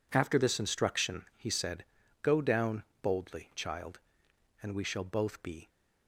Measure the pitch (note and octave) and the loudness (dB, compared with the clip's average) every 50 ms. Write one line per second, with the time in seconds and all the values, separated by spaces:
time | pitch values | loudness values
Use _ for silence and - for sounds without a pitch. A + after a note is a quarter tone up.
0 | _ _ - C3+ C#3 - - C3+ B2+ A#2+ - - G#2+ - - - A2+ G2 - - | _ _ 2 2 4 4 4 4 4 4 2 0 -2 -2 0 2 0 0 2 0
1 | - - F2 - - - _ _ - A2+ - - - F2 F2 E2 - _ _ _ | -2 -2 -4 -10 -12 -16 _ _ -6 -4 -2 -2 -2 -4 -6 -8 -12 _ _ _
2 | _ _ _ _ - D3 D3+ D#3 C#3+ B2+ A2 A2+ A#2 A2+ A2 G#2 - _ _ _ | _ _ _ _ 2 4 4 4 4 2 4 4 2 0 -2 -4 -8 _ _ _
3 | - G#2 F#2+ F#2 F2+ - - E2 - - _ - - F2+ D#2+ F2 F2 E2+ F2 - | 0 0 0 0 -2 -6 -12 -12 -12 -12 _ -8 -6 -6 -6 -6 -8 -12 -14 -14
4 | _ _ _ _ _ _ _ _ _ _ _ _ - G#2 G2 G2+ F#2+ - - G#2+ | _ _ _ _ _ _ _ _ _ _ _ _ -8 -4 -4 -2 -2 -2 -4 -4
5 | F2+ F#2 - A2 G#2+ G#2+ - - - F2+ E2 D#2+ - _ _ _ _ _ _ _ | -6 -2 0 0 0 0 -2 -8 -10 -10 -10 -10 -16 _ _ _ _ _ _ _
6 | _ | _